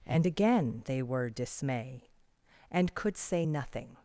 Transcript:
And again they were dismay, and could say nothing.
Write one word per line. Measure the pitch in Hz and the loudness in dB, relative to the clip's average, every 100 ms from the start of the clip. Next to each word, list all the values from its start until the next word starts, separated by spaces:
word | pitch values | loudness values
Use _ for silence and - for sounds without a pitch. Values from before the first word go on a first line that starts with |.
And | - 135 | 2 4
again | 175 165 214 240 127 113 | 4 4 4 6 2 -2
they | - 131 | -4 -2
were | 123 127 123 | 0 0 -2
dismay, | 113 120 - 143 123 123 127 - _ _ _ _ - - | -4 -6 -4 -2 -2 -6 -14 -18 _ _ _ _ -20 -4
and | 180 180 | 0 0
could | - 208 - | 0 -4 -4
say | - 175 | -2 0
nothing. | 160 147 123 113 120 - | 2 0 -4 -8 -10 -16